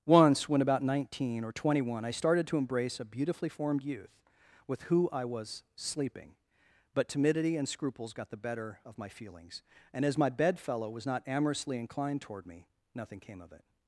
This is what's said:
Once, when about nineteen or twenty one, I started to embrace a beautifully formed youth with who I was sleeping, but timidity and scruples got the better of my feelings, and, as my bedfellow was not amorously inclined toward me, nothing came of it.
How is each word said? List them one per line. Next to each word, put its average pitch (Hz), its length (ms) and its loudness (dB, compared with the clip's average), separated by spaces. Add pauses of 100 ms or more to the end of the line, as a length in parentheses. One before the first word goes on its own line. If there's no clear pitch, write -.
Once, 156 440 8
when 139 140 2
about 135 180 2
nineteen 131 600 -2
or 113 80 -6
twenty 147 320 2
one, 117 200 -4
I 117 60 -4
started 165 380 2
to 165 100 0
embrace 127 420 -2
a 123 60 -8
beautifully 143 440 -4
formed 147 340 -2
youth 131 400 -10 (420)
with 131 180 -4
who 175 280 4
I 127 140 -2
was 117 360 -8 (140)
sleeping, - 600 -6 (600)
but 135 120 2
timidity 156 480 2
and 143 140 -2
scruples 120 420 -6
got 110 200 -10
the 113 60 -10
better 110 480 -8
of 117 120 -18
my 104 120 -10
feelings, 87 520 -16 (320)
and, 131 120 0
as 139 120 2
my 143 120 4
bedfellow 127 600 0
was 113 160 -10
not 127 220 -4
amorously 143 500 -2
inclined 139 440 -4
toward 98 260 -12
me, 85 220 -18 (260)
nothing 107 240 -10
came 95 220 -16
of 82 100 -18
it. 78 140 -20 (240)